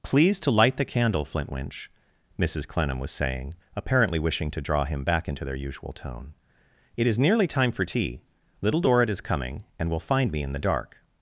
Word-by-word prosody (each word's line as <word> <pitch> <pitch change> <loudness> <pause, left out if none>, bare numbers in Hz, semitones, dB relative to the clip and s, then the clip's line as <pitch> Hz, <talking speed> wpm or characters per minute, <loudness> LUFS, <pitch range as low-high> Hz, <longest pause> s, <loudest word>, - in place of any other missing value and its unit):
'Please 175 +8 +5
to 145 - +2
light 115 +3 +6
the 140 - +1
candle, 115 -12 +1
Flintwinch,' 70 0 -7 0.5
Missus - - +1
Clennam 70 -6 -2
was 65 - -4
saying, 65 +3 -2 0.2
apparently 105 -4 +2
wishing 80 -1 -1
to 80 - -6
draw 75 0 0
him 70 -1 -5
back 85 +2 +1
into 70 -1 -5
their 70 -1 -5
usual 70 0 -9
tone. 65 +3 -12 0.6
'It 115 - +2
is 115 -2 +2
nearly 200 - +5
time 130 -7 +2
for 95 -5 -1
tea. 60 -7 -3 0.4
Little 110 +11 +2
Dorrit 125 -6 +5
is 100 - -1
coming, 65 -5 -4 0.2
and 80 +1 -1
will 80 -1 -1
find 135 +3 +1
me 75 -2 -3
in 70 - -6
the 70 - -5
dark. - - -2
85 Hz, 200 wpm, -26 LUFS, -, 0.6 s, light